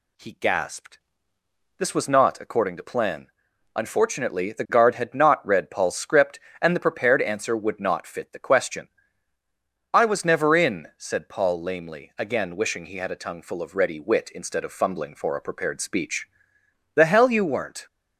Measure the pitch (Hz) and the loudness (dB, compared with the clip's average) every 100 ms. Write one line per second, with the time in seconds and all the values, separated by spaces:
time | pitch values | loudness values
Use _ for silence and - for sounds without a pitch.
0 | _ _ - - 107 87 71 - _ _ | _ _ -18 -2 0 0 -2 -12 _ _
1 | _ _ _ _ _ _ _ _ 185 165 | _ _ _ _ _ _ _ _ -4 -4
2 | 139 135 117 - - 120 98 85 - 123 | 2 4 4 2 -4 -2 -2 -4 -6 -2
3 | 104 78 67 _ _ _ _ - 110 - | -2 -4 -12 _ _ _ _ -8 -4 0
4 | 220 - 123 92 92 - 113 120 117 120 | 0 0 -4 -4 -6 -6 2 6 6 4
5 | 120 131 151 135 95 98 87 - 90 - | -8 2 4 4 2 0 0 -2 -2 -2
6 | - 151 139 - - - 170 170 165 - | 2 4 2 -2 -20 -2 0 0 -2 0
7 | 123 135 101 107 - 113 107 101 98 85 | 2 2 0 -4 -4 -2 -2 -2 -2 -2
8 | - - - - - 127 - 85 - _ | -4 -14 -14 -18 2 2 2 -12 -14 _
9 | _ _ _ _ _ _ _ _ _ 196 | _ _ _ _ _ _ _ _ _ 0
10 | 233 202 175 165 151 160 160 90 73 _ | 2 0 0 2 4 4 2 -2 -14 _
11 | - 101 - - 95 87 87 92 82 78 | -8 -8 -8 -2 0 0 -4 -8 -10 -16
12 | - - 107 117 92 87 110 98 82 95 | -16 -12 -4 -4 -4 -4 -4 -4 -12 -10
13 | 92 90 101 98 - 92 80 95 87 78 | -8 -8 -10 -12 -10 -8 -6 0 0 0
14 | 80 104 - 90 87 85 78 - 101 87 | 0 0 -2 -14 -6 -6 -8 -2 -2 -2
15 | 73 71 90 71 - - 85 69 - 95 | -10 -6 -6 -6 -8 -6 -6 -6 -4 -4
16 | 73 - - _ _ _ _ _ _ - | -4 -8 -10 _ _ _ _ _ _ 2
17 | 160 208 254 226 180 120 71 - - _ | 4 6 4 2 0 -4 -6 -14 -20 _
18 | _ | _